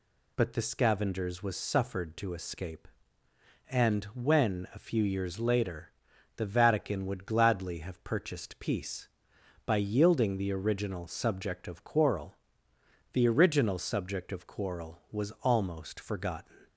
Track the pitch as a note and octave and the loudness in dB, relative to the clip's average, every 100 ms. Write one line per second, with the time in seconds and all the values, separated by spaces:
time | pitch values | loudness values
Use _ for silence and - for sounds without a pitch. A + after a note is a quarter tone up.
0 | _ _ _ - A#2 - - - A#2+ G2+ | _ _ _ -2 0 0 -4 2 4 4
1 | G2+ F#2 F2+ F2 G2+ - - C#3 B2 F#2+ | 0 0 -4 -4 -6 -6 0 0 0 -4
2 | E2 - F#2+ E2 - - E2+ D#2+ - _ | -6 -6 -8 -8 -10 -8 -8 -8 -18 _
3 | _ _ _ _ _ _ _ C3 A#2 G#2 | _ _ _ _ _ _ _ 2 2 2
4 | G2+ A#2+ B2 D#3 A2+ F#2 F#2+ - - A2+ | -2 -4 2 4 4 0 -8 -12 -4 0
5 | G#2 F#2+ F#2 F#2 A#2 B2 G#2+ D#2+ - _ | 2 0 -2 -2 2 2 0 -6 -14 _
6 | _ _ _ - G#2 A2 A#2 G#2+ - G2 | _ _ _ -6 -2 6 6 4 -2 -4
7 | F#2+ F#2+ F#2 A2+ A#2 G#2 F#2 E2+ E2+ - | -2 -6 -2 4 4 4 -2 -6 -8 -10
8 | - A2 - E2+ - - - G#2 - - | -4 -4 -4 -10 -12 -8 -4 -4 -4 -12
9 | - _ _ _ _ _ - G#2+ G2+ A#2 | -14 _ _ _ _ _ -2 0 2 4
10 | F3 D#3 G#2 G2 G2 G2 G2+ G2+ G2+ F#2 | 4 6 2 0 -2 0 0 0 -2 -6
11 | D#2+ - A#2 F#2+ G2 F2+ - F2 - D3+ | -8 -2 -2 -2 -6 -6 -8 -12 -2 2
12 | D3 F2 G2 _ _ _ _ _ _ _ | 2 2 -6 _ _ _ _ _ _ _
13 | _ B2+ A#2+ A#2 F3 D3 A2+ F#2 - G#2 | _ 2 4 6 4 4 2 0 -2 -4
14 | F#2 F#2+ - F#2 - - G2 F2 E2 E2 | -2 -6 -6 -10 -8 -6 -4 -4 -8 -14
15 | _ G#2+ G#2 - C3 A#2+ F#2+ D#2+ - - | _ -4 -4 -2 2 2 0 -6 -10 -14
16 | - G2 F#2+ D#2+ - - - | -8 -4 -4 -6 -12 -20 -20